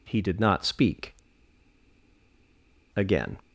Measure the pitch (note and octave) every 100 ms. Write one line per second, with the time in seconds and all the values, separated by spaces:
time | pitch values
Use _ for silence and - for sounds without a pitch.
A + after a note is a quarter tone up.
0 | - A2+ G2 F2+ A2 F#2 - - A#2 D2
1 | - - _ _ _ _ _ _ _ _
2 | _ _ _ _ _ _ _ _ _ -
3 | G2+ E2+ G#1 - _